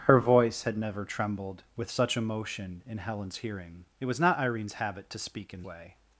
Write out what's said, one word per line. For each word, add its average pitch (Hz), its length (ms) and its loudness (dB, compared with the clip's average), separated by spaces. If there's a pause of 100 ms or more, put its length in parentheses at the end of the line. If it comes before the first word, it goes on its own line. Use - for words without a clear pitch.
Her 135 140 10
voice 117 440 6
had 110 160 -2
never 104 260 -4
trembled 98 580 -6 (120)
with - 160 -6
such 123 260 2
emotion 107 720 -6
in 113 100 -8
Helen's 101 400 -6
hearing. 87 480 -8 (140)
It 135 80 -4
was 127 120 -2
not 175 200 4
Irene's 117 340 -2
habit 101 380 -6
to 110 80 -10
speak - 340 -10
in 90 120 -12
way. 85 300 -16 (240)